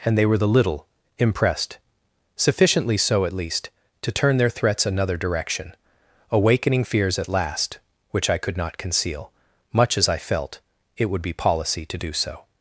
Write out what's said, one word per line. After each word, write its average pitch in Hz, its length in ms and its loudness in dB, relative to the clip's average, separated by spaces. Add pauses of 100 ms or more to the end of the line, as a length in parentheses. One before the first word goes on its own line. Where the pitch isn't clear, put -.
And 110 140 2
they 107 80 4
were 107 120 4
the 104 100 2
little 104 400 2 (320)
impressed, 107 580 0 (580)
sufficiently 120 640 2
so 98 280 2
at 87 80 -4
least 87 360 -6 (320)
to - 100 -4
turn 139 260 2
their 123 120 4
threats - 360 0
another 95 320 0
direction, 85 560 -4 (580)
awakening 120 520 4
fears 98 380 0
at 87 100 -6
last 90 500 -4 (320)
which - 180 -2
I 90 80 2
could 87 200 -4
not 82 200 -6
conceal, 82 540 -6 (420)
much 117 240 2
as 95 120 2
I 82 80 0
felt 78 420 -4 (380)
it 113 120 0
would 92 120 -4
be 85 120 -6
policy 80 520 -2
to - 120 -8
do 82 180 -8
so. - 340 -8 (140)